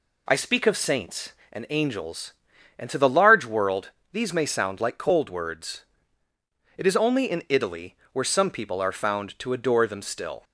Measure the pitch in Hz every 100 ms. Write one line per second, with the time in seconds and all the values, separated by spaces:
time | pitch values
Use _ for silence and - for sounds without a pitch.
0 | _ _ - 139 - 247 226 190 - 135
1 | 85 - - _ _ 107 117 151 147 101
2 | 80 82 - _ _ _ - - - 151
3 | 139 143 202 220 123 107 98 95 - _
4 | _ - 226 165 143 - 98 98 117 -
5 | - 175 98 90 82 80 - - _ _
6 | _ _ _ _ _ _ _ - 185 196
7 | 226 254 262 170 - 135 101 85 87 _
8 | _ 135 127 - 190 - 104 92 95 -
9 | 107 101 101 - 127 123 127 117 113 101
10 | - - 85 62 _